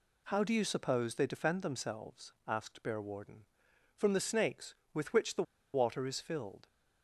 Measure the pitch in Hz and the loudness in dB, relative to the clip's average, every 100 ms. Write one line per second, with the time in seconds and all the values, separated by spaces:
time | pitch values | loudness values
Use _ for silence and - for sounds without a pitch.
0 | _ _ - 202 202 226 190 - - 127 | _ _ -2 2 4 4 2 0 2 2
1 | 117 - 139 - 160 185 175 127 - 110 | 2 0 0 2 0 0 -2 -4 -4 -6
2 | - - - _ - 110 - - 131 107 | -10 -14 -20 _ -2 -2 -2 -8 -4 -4
3 | 101 101 104 110 - _ _ _ _ - | -4 -8 -10 -18 -20 _ _ _ _ 0
4 | 208 190 - 220 170 - - - _ 156 | 2 2 2 2 2 0 -16 -20 _ -4
5 | 147 226 - - 175 _ _ 135 120 143 | 2 2 2 -4 -4 _ _ 2 2 0
6 | 131 - - 160 104 - - _ _ _ | -4 -6 -6 -6 -6 -12 -20 _ _ _